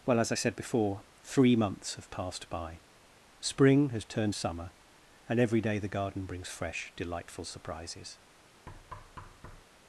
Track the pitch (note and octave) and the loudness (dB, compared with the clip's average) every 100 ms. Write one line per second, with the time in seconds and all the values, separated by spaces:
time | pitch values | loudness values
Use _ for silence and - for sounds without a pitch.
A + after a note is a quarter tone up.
0 | - A#2 A2 A#2 B2 - - B2 G#2 G2 | 4 2 2 2 0 -2 -2 2 2 0
1 | - - - - B2+ A#2 G#2 G#2+ - - | -10 -20 0 6 8 8 4 -2 -10 -12
2 | - - F#2 - - E2+ E2 F2 - - | -10 -8 -8 -8 -8 -8 -8 -12 -20 -20
3 | - - - - - - C3+ C3+ C#3+ A2+ | -20 -20 -20 -10 -8 6 8 8 4 -2
4 | - A#2 G#2+ G2 G2 E2+ E2+ - - - | -4 -2 0 0 -4 -6 -10 -14 -20 -20
5 | - - - A#2 A#2+ A2+ G#2+ G#2 G2+ G2+ | -20 -20 -2 2 4 4 2 -2 -2 -4
6 | G2 G2 F#2 F2+ F2+ - E2+ - - - | -4 -6 -8 -10 -10 -8 -6 -6 -12 -10
7 | F2 E2+ - - E2+ - - E2 E2+ G2 | -8 -8 -10 -12 -12 -12 -10 -10 -10 -14
8 | F#2 - - - - - - - - - | -16 -18 -20 -20 -20 -20 -18 -18 -16 -18
9 | - - - - - - - - | -16 -18 -18 -20 -20 -20 -20 -20